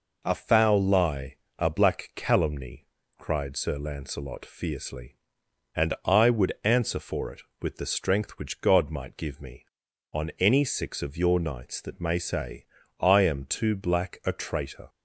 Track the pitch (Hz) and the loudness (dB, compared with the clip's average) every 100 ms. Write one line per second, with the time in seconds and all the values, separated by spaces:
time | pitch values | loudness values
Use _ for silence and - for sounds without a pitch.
0 | _ _ 90 92 - 110 110 104 98 95 | _ _ -4 -4 4 4 6 4 4 4
1 | 85 71 69 - _ - 82 87 98 - | 2 -2 -8 -14 _ -2 -2 4 2 2
2 | - - - 117 78 73 64 69 _ _ | -12 -10 0 2 2 -2 -8 -14 _ _
3 | _ _ - 76 69 67 - 71 73 71 | _ _ -4 -2 -2 -6 -4 -4 -4 -8
4 | 67 - 69 57 - - 85 69 - 64 | -8 -8 -8 -10 -14 -8 -6 -6 -8 -12
5 | 62 _ _ _ _ _ _ - 82 - | -14 _ _ _ _ _ _ -2 -2 0
6 | - 98 120 113 90 - 104 123 117 - | 2 4 4 4 0 0 0 0 0 -6
7 | - 76 62 - - _ 80 - 76 - | -6 -6 -6 -10 -20 _ -8 -6 -6 -4
8 | - 101 104 - 73 - 104 95 76 76 | 0 0 -2 -8 -10 -2 4 4 4 -6
9 | 65 - 78 69 65 62 _ _ _ _ | -8 -8 -8 -8 -14 -14 _ _ _ _
10 | _ 76 80 - 101 135 139 - 73 - | _ -4 -4 2 4 4 2 -4 -6 -6
11 | 71 80 87 90 80 62 - - - - | -8 0 2 4 0 -6 -10 -12 -12 -6
12 | 85 85 - 80 65 60 _ _ _ _ | -2 -2 -2 -6 -6 -10 _ _ _ _
13 | 90 101 90 71 67 - 110 101 92 87 | 4 6 4 0 -6 -2 -2 -2 0 0
14 | 92 - - - - 80 69 - 53 _ | -2 -6 -6 -6 -4 -4 -4 -10 -18 _